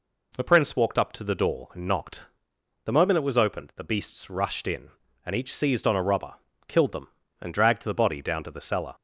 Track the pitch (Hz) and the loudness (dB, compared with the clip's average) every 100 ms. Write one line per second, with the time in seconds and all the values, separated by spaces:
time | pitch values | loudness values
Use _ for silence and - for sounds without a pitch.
0 | _ _ _ - - 170 143 - 113 - | _ _ _ -8 4 4 4 0 0 2
1 | 107 - 101 95 92 67 64 90 90 92 | -2 -4 -4 0 0 0 -10 -8 -2 -2
2 | - - - _ _ _ _ _ - 131 | -2 -18 -20 _ _ _ _ _ 0 2
3 | 185 180 139 120 107 - 73 - - 107 | 4 2 2 2 2 -2 -14 -14 -4 -4
4 | - - - 92 98 - 104 73 69 _ | -4 -10 -8 -2 -2 -2 -4 -6 -8 _
5 | _ _ - 101 135 - 147 123 120 98 | _ _ -4 -4 -4 -2 0 2 2 2
6 | 92 98 73 - _ _ - 165 143 76 | 2 0 -2 -16 _ _ 0 2 2 -2
7 | 69 _ _ _ 92 85 110 117 110 92 | -12 _ _ _ -6 2 2 2 -2 2
8 | 107 71 85 80 78 73 - 98 73 - | 0 0 -4 -4 -6 -10 -4 -4 -4 -12